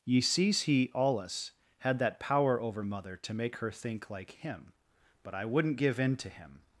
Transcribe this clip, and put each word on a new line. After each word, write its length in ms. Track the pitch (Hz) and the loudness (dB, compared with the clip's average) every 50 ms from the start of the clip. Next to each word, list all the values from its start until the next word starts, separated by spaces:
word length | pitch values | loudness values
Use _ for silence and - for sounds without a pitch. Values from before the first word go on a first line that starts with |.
| _ | _
Ye 160 | - 123 127 | 4 4 4
sees 420 | 120 - - 170 185 208 202 - - | 4 4 2 4 4 2 2 2 2
he 260 | 156 143 131 127 123 - | 4 4 4 4 2 2
allus 560 | 127 131 139 131 104 92 90 - - - - _ _ _ _ _ _ | 2 2 2 2 0 -4 -8 -10 -10 -10 -12 _ _ _ _ _ _
had 200 | - 131 131 120 | 0 0 2 2
that 200 | 127 110 - - | 0 0 -2 -4
power 400 | - - 143 143 143 135 123 113 | -2 0 2 4 4 4 4 2
over 240 | 113 117 101 107 101 | 0 -4 -4 -4 -4
mother 340 | 101 101 98 87 95 92 | -4 -4 -6 -6 -10 -12
to 160 | - - - 110 | -12 -8 -8 -4
make 240 | 110 117 120 117 | -4 -4 -4 -4
her 140 | - 117 113 | -4 -6 -6
think 380 | 107 - - 120 113 107 - - | -6 -6 -8 -8 -6 -8 -8 -10
like 220 | 107 95 95 - | -10 -12 -12 -14
him, 420 | - - - 160 113 82 - 95 _ _ _ _ _ _ _ _ _ _ _ | -18 -14 -12 -12 -12 -12 -14 -20 _ _ _ _ _ _ _ _ _ _ _
but 100 | 98 92 | -8 -6
I 120 | 95 104 | -6 -4
wouldn't 320 | 113 120 156 160 156 143 | 0 2 2 2 2 0
give 220 | 120 143 135 120 120 | 2 2 2 2 2
in 160 | 131 131 135 | 2 2 2
to 120 | 131 - 98 | 0 -4 -14
him. 320 | - - 85 69 69 71 _ _ _ _ | -14 -16 -20 -20 -20 -20 _ _ _ _